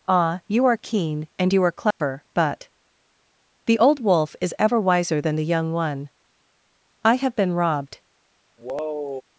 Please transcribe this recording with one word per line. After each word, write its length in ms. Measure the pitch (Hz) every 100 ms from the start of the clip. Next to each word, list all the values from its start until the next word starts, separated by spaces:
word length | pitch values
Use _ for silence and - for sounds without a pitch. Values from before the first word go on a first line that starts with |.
| -
Ah, 340 | 185 165 180 _
you 180 | 214
are 120 | 262 233
keen 500 | - 214 160 151 156 -
and 160 | 180
you 100 | 190
are 80 | 180
clever, 520 | - 220 - 143 135 _
but 360 | - 156 - - _ _ _ _ _ _ _ _ _
the 140 | - 226
old 200 | 247 285
wolf 360 | 220 170 151 -
is 140 | 180 -
ever 220 | 214 233
wiser 420 | 185 180 175 151
than 140 | 156
the 100 | 156
young 280 | 156 165 160
one. 360 | 165 160 139 139 _ _ _ _ _ _ _ _ _
I 120 | 220
have 200 | 247 269
been 180 | 226 185
robbed." 480 | 175 170 147 143 - _ _ _ _ _ _ 120 139 156 151 143 135 _